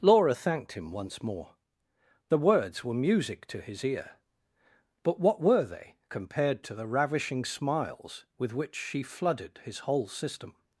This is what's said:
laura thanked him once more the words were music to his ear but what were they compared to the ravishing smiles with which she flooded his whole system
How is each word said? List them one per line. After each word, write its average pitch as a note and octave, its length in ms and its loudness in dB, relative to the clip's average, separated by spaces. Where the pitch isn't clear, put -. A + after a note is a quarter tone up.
laura F#3+ 300 8
thanked D#3+ 380 -2
him E2 200 -10
once F#2+ 300 -8
more F#2+ 340 -6
the D#3+ 100 4
words D3+ 440 2
were A#2+ 100 -4
music C#3 540 0
to G#2 140 -10
his G2+ 220 -10
ear C3 340 -4
but E3+ 160 0
what G3+ 200 4
were G3 240 6
they - 340 -12
compared C#3 540 -2
to - 100 -12
the A2 140 -8
ravishing C3+ 580 0
smiles C#3 800 -4
with A#2+ 140 -2
which C#3 240 -6
she - 280 -6
flooded C3 600 -4
his - 160 -12
whole C3+ 280 0
system - 480 -10